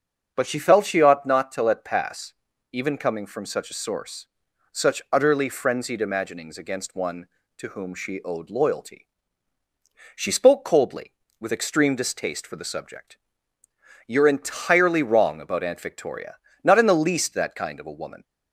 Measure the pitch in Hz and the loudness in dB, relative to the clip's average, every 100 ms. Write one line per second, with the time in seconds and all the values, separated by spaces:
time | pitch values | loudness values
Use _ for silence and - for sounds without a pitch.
0 | _ _ _ - 127 151 156 190 202 180 | _ _ _ -6 -4 -2 6 6 6 6
1 | 147 143 139 131 131 - 113 107 - 107 | 6 6 2 0 0 0 0 0 -2 -4
2 | - - - _ _ _ _ 123 139 139 | -4 -12 -16 _ _ _ _ -4 -4 -2
3 | 131 110 98 110 98 104 - - - 95 | -4 -4 -10 -12 -6 -8 -8 -10 -8 -8
4 | - - - _ _ _ _ - 147 - | -10 -18 -20 _ _ _ _ 0 0 0
5 | - 135 147 143 135 - 135 123 120 110 | -2 2 2 2 -2 -2 -2 -2 -4 -6
6 | 104 98 92 85 80 87 87 95 - 95 | -2 -4 -6 -12 -16 -16 -10 -10 -8 -6
7 | 90 87 87 _ _ _ 120 110 92 90 | -6 -6 -16 _ _ _ -14 -10 -12 -10
8 | - 92 87 82 80 110 143 85 - - | -10 -10 -8 -10 -8 -2 0 -2 -10 -20
9 | _ _ _ _ _ _ _ _ _ _ | _ _ _ _ _ _ _ _ _ _
10 | - - - 185 254 277 - 160 120 - | -20 -8 -4 4 6 4 2 2 2 -4
11 | - _ _ _ 113 113 - 156 143 127 | -16 _ _ _ -6 -6 -2 2 2 0
12 | 120 - 90 73 - 80 - 78 73 - | -4 -6 -8 -8 -14 -12 -10 -10 -12 -20
13 | _ - _ _ _ _ _ _ _ - | _ -20 _ _ _ _ _ _ _ -20
14 | - 127 147 139 - - - 175 180 170 | -2 4 4 4 -6 -10 2 4 4 2
15 | 123 113 85 78 76 90 87 80 87 - | 4 4 4 -2 -6 -4 -4 -6 -12 -12
16 | 87 67 - - _ _ 156 202 226 170 | -12 -12 -14 -18 _ _ 6 6 6 4
17 | 156 165 - - 80 - 85 73 76 76 | 2 -2 -4 -4 -4 -6 -10 -10 -16 -14
18 | 76 50 _ _ _ | -14 -14 _ _ _